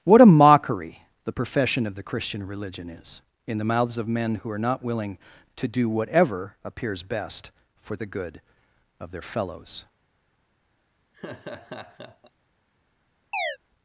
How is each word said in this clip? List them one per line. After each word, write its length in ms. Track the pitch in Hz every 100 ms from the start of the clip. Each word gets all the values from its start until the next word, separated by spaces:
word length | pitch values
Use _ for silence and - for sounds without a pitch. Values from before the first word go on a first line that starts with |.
What 160 | - 226
a 60 |
mockery 760 | 233 156 147 147 - 101 82 - _ _
the 60 | -
profession 560 | - 120 143 127 - 107
of 80 |
the 100 | 98
Christian 440 | - 120 - 107 95
religion 400 | 101 101 92 87
is 340 | 85 - - _ _ -
in 120 | 107
the 80 | 107
mouths 320 | 117 120 117
of 100 | 107
men 280 | 117 113 107
who 140 | 117
are 80 | 104
not 240 | 113 131
willing 360 | 123 117 104 95 - - _ -
to 100 | 131
do 220 | 127 117
whatever 680 | 110 110 165 165 92 98 _
appears 400 | 101 - 120 95
best 480 | 95 113 85 - - _ _ _
for 160 | - 107
the 80 | 104
good 340 | 101 87 80 _ _ _ _ _ _
of 140 | 87
their 100 | 87
fellows 640 | - 117 95 82 87 - - _ _ _ _ _ _ _ _ _ _ _ _ _ 165 123 147 110 - 110 - - 123 - - _ _ _ _ _ _ _ _ _ _ - 640 539 _ _